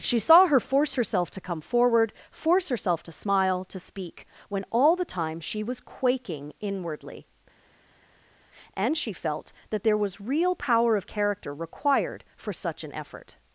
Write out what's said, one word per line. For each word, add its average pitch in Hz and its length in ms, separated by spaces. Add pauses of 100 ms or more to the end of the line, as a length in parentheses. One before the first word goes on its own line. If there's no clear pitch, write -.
She - 140
saw 339 300
her 285 120
force - 360
herself 208 340
to - 120
come 165 200
forward, 233 500 (200)
force 359 380
herself 202 340
to 170 80
smile, 190 540
to - 120
speak, - 480 (220)
when 196 240
all 285 240
the 349 80
time 165 380
she 214 200
was 226 200
quaking 165 800
inwardly; 170 680 (1500)
and 254 240
she 208 160
felt - 400 (160)
that 208 140
there 214 120
was 202 240
real 320 360
power 233 420
of 185 80
character 208 480
required 165 720 (100)
for - 160
such - 300
an 147 140
effort. - 400 (180)